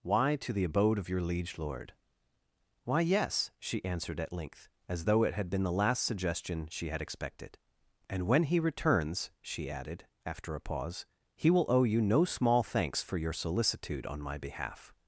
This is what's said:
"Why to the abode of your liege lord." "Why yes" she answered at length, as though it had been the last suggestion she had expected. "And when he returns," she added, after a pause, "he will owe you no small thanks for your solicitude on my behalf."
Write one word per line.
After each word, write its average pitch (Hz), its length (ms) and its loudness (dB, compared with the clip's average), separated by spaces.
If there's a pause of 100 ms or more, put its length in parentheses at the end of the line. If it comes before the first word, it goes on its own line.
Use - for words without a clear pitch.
"Why 120 340 4
to - 160 -6
the 98 100 2
abode 101 340 4
of 95 120 -4
your 92 120 0
liege 87 380 -2
lord." 71 340 -6 (920)
"Why 139 160 2
yes" 175 580 0
she - 260 -4
answered 87 340 -2
at 82 140 -4
length, 82 340 -8 (220)
as 85 160 -4
though 107 180 6
it 80 120 0
had 95 120 -2
been 95 140 0
the 92 180 2
last 113 240 2
suggestion 87 680 -2
she - 180 -6
had 76 140 -4
expected. - 560 -10 (500)
"And 92 160 -2
when 135 200 4
he 165 140 2
returns," 104 680 0 (140)
she 73 260 -6
added, 73 380 -8 (180)
after 80 300 -6
a 71 60 -6
pause, 76 440 -4 (300)
"he 156 160 4
will 180 180 2
owe 127 140 6
you 113 180 4
no 110 220 4
small 120 400 2
thanks 90 400 -2
for - 140 -4
your 80 160 0
solicitude 82 760 -2
on 73 140 -6
my 71 160 -6
behalf." 69 560 -8 (140)